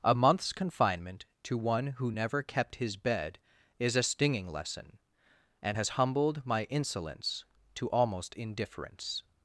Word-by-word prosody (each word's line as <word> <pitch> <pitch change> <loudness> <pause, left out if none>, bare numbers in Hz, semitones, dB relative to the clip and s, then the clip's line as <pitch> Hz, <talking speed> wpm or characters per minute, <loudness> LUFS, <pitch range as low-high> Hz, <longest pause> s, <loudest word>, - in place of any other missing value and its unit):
A 120 +1 +7
month's 135 +9 +6
confinement 95 - 0 0.2
to 125 - -1
one 115 +3 +1
who 130 -3 -2
never 115 +6 0
kept - - -2
his 115 -6 -3
bed 100 - -1 0.4
is 120 +1 +2
a 125 - +6
stinging 130 -9 +3
lesson, - - -7 0.6
and 105 0 -1
has 105 -2 +1
humbled 145 +3 +2
my 110 -3 +1
insolence 130 - -2 0.3
to - - -3
almost 100 -9 +2
indifference. 110 -1 -6
120 Hz, 140 wpm, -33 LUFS, 105-135 Hz, 0.6 s, A